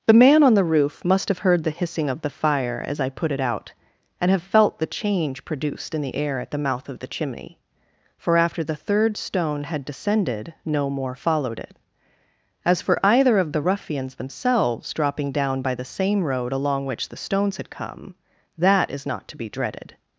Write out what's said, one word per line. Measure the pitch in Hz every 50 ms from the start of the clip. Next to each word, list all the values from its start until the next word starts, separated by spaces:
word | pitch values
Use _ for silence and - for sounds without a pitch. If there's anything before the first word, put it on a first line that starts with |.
| _
The | - 220
man | 233 247 262 294 311
on | 302 262 226
the | 202 185
roof | 165 160 156 143 147 - - -
must | 175 185 190 -
have | - 190 -
heard | - 190 180 170 156
the | 160
hissing | 151 - 180 165 - - 151 143
of | 127 135
the | - 147
fire | - - - 151 147 139 127 123 120 120 -
as | - 147 160
I | 139 135
put | - - 170 151
it | 143 131
out, | 135 123 113 - - - - _ _ _ _ _ _ _ _ _
and | 180 185
have | 190 175 -
felt | - - 220 214 - - -
the | 160
change | 151 - - - 208 208 185 160 143 131 - _
produced | - 156 131 156 147 - - - - -
in | 156
the | 147 135 -
air | 143 147 147 139 127
at | 120 _
the | -
mouth | 147 147 139 131 127 - -
of | 131 -
the | -
chimney, | - - - 156 139 123 64 - - 175 _ _ _ _ _ _ _ _ _ _ _ _
for | _ - 180 170
after | 170 170 170 - - 156
the | 156 151
third | - _ - 202 208 220 226 208
stone | - - - - 185 165 156 147 147 147
had | 143 165 147 135
descended | - 139 - - 202 214 220 190 139 113 107 110 170 - _ _
no | 160 151 147 143 139
more | 139 135 131 127 127
followed | - - 165 160 156 139 120 113 -
it. | - - - _ _ _ _ _ _ _ _ _ _ _ _ _ _ _ _ _ _
As | 165 185 -
for | - - 185 - -
either | 196 226 262 269 262 226
of | 202 175 156 147
the | 156
ruffians | 147 175 196 196 - - 156 139 131 131 -
themselves | - 127 135 - - - 247 254 214 151 123 117 - - - -
dropping | - 151 143 - - 143 143
down | 131 147 139 135 135 135
by | 127 131 127
the | 123 127
same | - - - 190 196 208 202 175
road | 143 131 127 123 123 135
along | 135 139 143 139 139 139
which | 135 120 - - -
the | -
stones | - - - 196 196 202 202 196
had | - 135 _
come, | - - 113 - - - - - 180 _ _ _ _ _ _ _ _
that | - 165 190 202 190 139 -
is | - 139 -
not | 143 123 98 _
to | - -
be | - 117 107
dreaded. | - 135 127 107 101 - - - - _ _ _ _